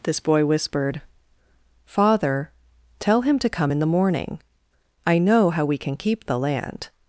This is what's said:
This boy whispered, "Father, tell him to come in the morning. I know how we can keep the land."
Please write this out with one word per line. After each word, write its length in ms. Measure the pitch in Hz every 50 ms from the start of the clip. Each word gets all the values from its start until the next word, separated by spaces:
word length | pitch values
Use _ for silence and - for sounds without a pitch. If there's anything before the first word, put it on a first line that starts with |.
| -
This 160 | - 156 -
boy 280 | _ - 156 151 151
whispered, 540 | 147 156 151 - - - 147 139 139 139 147 - - _ _ _ _ _ _ _ _ _ _ _ _ _ _ _
"Father, 640 | _ - - 202 214 220 208 - 139 135 139 151 - _ _ _ _ _ _ _ _ _ _
tell 220 | - 202 214 240
him 160 | 247 277 294
to 120 | 254 - 233
come 220 | - - 151 143
in 100 | 143 147
the 140 | 156 160 165
morning. 460 | 180 190 190 175 139 - - - - _ _ _ _ _ _ _ _ _ _ _ _ _
I 120 | 170 170
know 320 | 170 175 196 226 233 208 170
how 160 | 160 165 151
we 120 | 147 147
can 200 | 139 - 139 139
keep 280 | 135 - 214 226 220 -
the 140 | - 131 123
land." 500 | 131 147 143 120 - - - - - - _ _ _